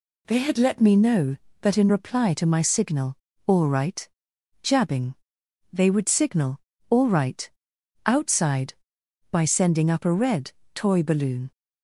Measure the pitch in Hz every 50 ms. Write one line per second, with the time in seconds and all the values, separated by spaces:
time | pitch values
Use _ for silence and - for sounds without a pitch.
0 | _ _ _ _ _ - 220 254 262 294 - 233 240 262 - - 226 208 202 202
1 | 214 233 240 196 143 131 139 - _ - _ _ - 208 190 208 202 196 202 196
2 | - - - 247 247 196 156 - 175 160 165 160 160 - - - 196 - 160 139
3 | 135 135 135 _ _ _ _ _ _ - 196 180 165 143 139 135 135 175 - -
4 | - _ _ _ _ _ _ _ _ _ _ _ - - 277 269 214 - 143 127
5 | 123 127 135 _ _ _ _ _ _ _ _ _ _ _ - 185 185 190 185 214
6 | 185 - - - 311 - - 165 143 131 135 - _ _ _ _ _ _ 240 247
7 | 269 247 196 156 135 127 - - - - _ _ _ _ _ _ _ _ _ _
8 | _ - 240 294 311 - - - 175 147 139 131 135 139 - _ _ _ _ _
9 | _ _ _ _ _ _ - 170 160 147 - - 190 175 165 160 156 165 165 160
10 | - 175 170 185 240 269 220 147 131 - _ _ - _ _ - - 202 190 180
11 | 160 147 160 147 143 131 127 123 127 135 _ _ _ _ _ _